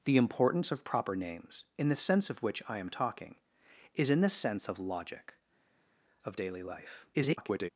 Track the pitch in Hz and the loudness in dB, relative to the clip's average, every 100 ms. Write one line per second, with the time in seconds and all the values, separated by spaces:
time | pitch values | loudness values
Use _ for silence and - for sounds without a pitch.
0 | - 131 120 - 127 175 151 147 - 120 | 6 6 4 4 4 4 0 -4 -2 -2
1 | 107 95 87 85 - - - - 147 139 | 0 -4 -6 -10 -14 -18 -16 -2 0 2
2 | - 196 196 113 110 - - 107 95 - | 4 4 2 -2 -2 -2 -6 -6 -6 -2
3 | 123 - - - _ _ _ - - - | -4 -4 -16 -18 _ _ _ -20 -8 -2
4 | 139 147 196 - 123 104 - 98 92 87 | 4 6 4 2 0 -2 -4 -4 -4 -4
5 | 85 - - _ _ _ _ _ _ _ | -6 -12 -16 _ _ _ _ _ _ _
6 | _ _ - 98 95 92 92 87 - - | _ _ -10 -6 -6 -6 -10 -10 -14 -18
7 | - - 135 160 - 98 87 | -6 -2 0 -2 -2 -2 -2